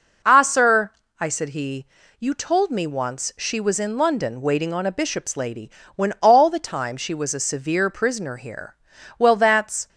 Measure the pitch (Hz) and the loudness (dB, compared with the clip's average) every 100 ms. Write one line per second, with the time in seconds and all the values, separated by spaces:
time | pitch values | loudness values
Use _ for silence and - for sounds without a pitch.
0 | _ _ 214 269 269 262 240 220 208 _ | _ _ 4 6 6 2 4 4 0 _
1 | _ _ 160 - 147 147 139 135 131 _ | _ _ -6 -4 -6 -6 -6 -8 -12 _
2 | _ _ 240 285 - 349 392 226 160 135 | _ _ -8 -6 -2 0 0 -2 -4 -4
3 | 123 131 - - - 226 202 196 208 226 | -4 -6 -10 -8 -6 -2 -2 -2 -4 -2
4 | 330 269 131 123 139 147 165 170 190 190 | -2 0 -4 -4 -2 0 -2 -4 -4 -4
5 | 311 175 - - 123 113 110 - - - | -6 -6 -8 -6 -6 -8 -16 -20 -16 -4
6 | 202 - 214 247 320 320 - 151 123 131 | -4 4 6 8 6 0 -6 -6 -6 -6
7 | - 156 147 143 - 143 139 170 190 - | -8 -6 -6 -4 -4 -6 -4 0 -2 0
8 | 233 233 160 123 127 - - _ _ - | -4 -2 -10 -10 -12 -14 -16 _ _ -20
9 | - - 233 220 220 220 214 - - | -20 2 4 6 4 4 0 -10 -8